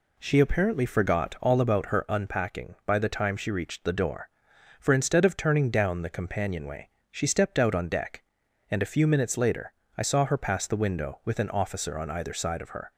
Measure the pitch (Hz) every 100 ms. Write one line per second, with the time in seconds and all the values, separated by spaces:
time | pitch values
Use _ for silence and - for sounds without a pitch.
0 | _ _ - 143 139 - 208 175 123 -
1 | 98 85 - - 127 127 120 101 - 101
2 | - 104 98 98 92 - 62 - - 104
3 | 107 - 104 101 - 98 82 - - 92
4 | 85 57 - _ _ _ - - - 131
5 | - 165 160 - 160 151 131 110 101 87
6 | 82 - 87 - 101 87 71 71 - _
7 | _ - 143 - 196 - 117 90 85 87
8 | - - _ _ _ _ _ 101 98 143
9 | 156 147 120 - 123 - - _ _ -
10 | - 139 139 143 - 95 - 104 104 87
11 | 69 - - 113 107 101 92 92 - 76
12 | 80 82 73 - 85 85 - - -